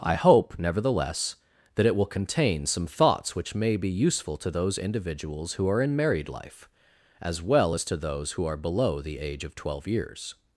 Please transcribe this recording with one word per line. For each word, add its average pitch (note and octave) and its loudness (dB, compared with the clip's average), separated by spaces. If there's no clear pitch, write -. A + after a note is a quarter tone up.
I E2+ 0
hope, - 6
nevertheless, F2 -2
that G#2 4
it A2 6
will G2+ 4
contain G2 0
some E2+ -2
thoughts - 2
which - -4
may G#2+ 2
be F#2+ -2
useful F#2+ 0
to - -4
those F2+ 0
individuals D#2+ -6
who F#2+ 0
are G#2+ 2
in C#3+ 0
married B2+ 0
life, - -14
as E2+ -4
well F#2 4
as E2 -2
to F2+ -2
those D2 -4
who F2 -2
are D#2 -2
below E2+ -2
the D2+ -8
age D2 -8
of - -12
twelve C#2+ -8
years. - -6